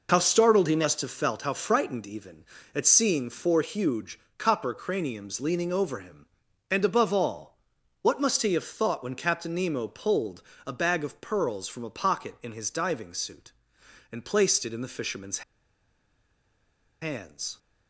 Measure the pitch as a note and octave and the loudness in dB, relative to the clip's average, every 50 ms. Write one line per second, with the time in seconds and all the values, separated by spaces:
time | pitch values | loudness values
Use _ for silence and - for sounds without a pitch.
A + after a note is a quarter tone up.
0 | _ - F3+ F3+ - - - A3 A3+ A#3 A3 G3+ F3 D3+ D#3 D#3+ D#3+ D3 - - | _ 4 2 4 4 4 6 6 8 8 8 6 6 4 2 2 2 0 0 -2
1 | D3 B2 - - D#3 C3 A2 - - C#3+ C3 - - - G#3+ C4+ D#4 - C3+ A#2 | -4 -8 -4 -2 -2 -2 0 -2 -4 -6 -6 -6 0 2 2 2 2 -2 -6 -8
2 | G2+ G2+ G#2 G#2+ G2 F#2 E2+ D#2 - _ - - - - _ D3 C#3+ - - - | -8 -8 -10 -10 -12 -12 -18 -20 -20 _ -20 -20 -20 -6 _ 0 4 4 6 6
3 | A#3 G#3+ E3+ C#3+ B2 A#2 - - - F3 E3+ D#3+ D3 - - G#3 G3+ D#3 B2 A2 | 6 4 2 0 -2 -4 -8 -2 2 4 4 4 4 2 -2 0 0 2 0 0
4 | F#2+ - - _ _ _ _ - - A3+ A#3 A#3 - B2+ A2+ - - - F#3 G3 | -4 -8 -16 _ _ _ _ 0 2 2 2 4 0 -6 -6 -4 -4 -4 -2 -2
5 | E3+ C3+ A2+ G#2 G2+ G2+ F#2+ - C3 D#3 F3 F3 F3 F3 F3+ G3 G3+ D3+ C3 G2+ | -2 -4 -4 -6 -8 -10 -8 -4 -2 -2 0 0 -2 -2 0 0 0 -2 -2 -8
6 | F2+ F2+ D#2 D2 C#2+ _ _ _ _ _ _ _ _ _ F#3+ G3+ F#3+ G3 E3+ A#3+ | -10 -14 -20 -20 -20 _ _ _ _ _ _ _ _ _ 0 2 2 4 4 4
7 | A3+ F3 G3 G3 E3+ B2+ F#2+ D2+ D#2 - _ _ _ _ _ _ _ _ _ _ | 4 4 4 2 2 2 0 -4 -12 -18 _ _ _ _ _ _ _ _ _ _
8 | - G#3+ C4+ B3+ C#4+ C4 - - - G#3 F3+ D3+ - - - - A3 G3+ D#3+ - | 2 2 2 4 0 0 0 0 0 2 0 0 -2 -4 -4 -2 0 0 0 -2
9 | - B2+ C3 - - E3+ E3 E3+ - E3 E3 F3 F#3 F3 D3 B2+ A2+ G#2+ _ - | -4 -8 -8 -2 0 -2 -2 0 -4 -6 -2 -2 -2 0 0 -2 -4 -4 _ -6
10 | - G#3+ G#3 D#3 A#2 G2+ F2 - _ - - - - - B2+ A2 E3+ E3+ F3+ E3+ | -2 0 2 2 0 -2 -8 -12 _ -20 -20 -14 -12 -12 -4 -2 0 0 0 0
11 | D3 C#3 - _ - - G#3+ G3+ E3+ B2 G#2+ F#2+ F#2+ - - B2 A#2 A2 _ - | -2 -6 -8 _ -8 -4 -2 -2 0 -2 -2 -6 -8 -10 -10 -10 -10 -10 _ -2
12 | - F#3+ F3 - - G2+ - _ - A#2+ G#2+ A2+ A2 - - E3 E3+ F#3 E3 A2+ | 0 0 0 0 -4 -14 -14 _ -14 -12 -10 -8 -8 -6 -4 -2 -2 -2 -2 -4
13 | G#2 E2+ E2 - - - F#2 - _ - _ _ _ _ _ _ - - - - | -8 -10 -8 -8 -8 -8 -12 -18 _ -20 _ _ _ _ _ _ -20 -20 -20 -20
14 | _ _ - A#2+ - - - G#3 G3+ F#3+ - - - A2+ A2+ A2+ B2+ B2 - - | _ _ -14 -12 -8 0 2 4 4 4 2 0 -2 -4 -6 -6 -8 -8 -6 -6
15 | A2+ - - G2+ F#2+ G2 G2 - - _ _ _ _ _ _ _ _ _ _ _ | -6 -6 -6 -8 -8 -8 -10 -10 -10 _ _ _ _ _ _ _ _ _ _ _
16 | _ _ _ _ _ _ _ _ _ _ _ _ _ _ _ _ _ _ _ _ | _ _ _ _ _ _ _ _ _ _ _ _ _ _ _ _ _ _ _ _
17 | D#3+ D#3+ C#3+ A2+ F2+ D2+ C#2+ - - - - - _ _ _ _ _ | -8 -8 -6 -8 -10 -14 -14 -12 -10 -12 -12 -14 _ _ _ _ _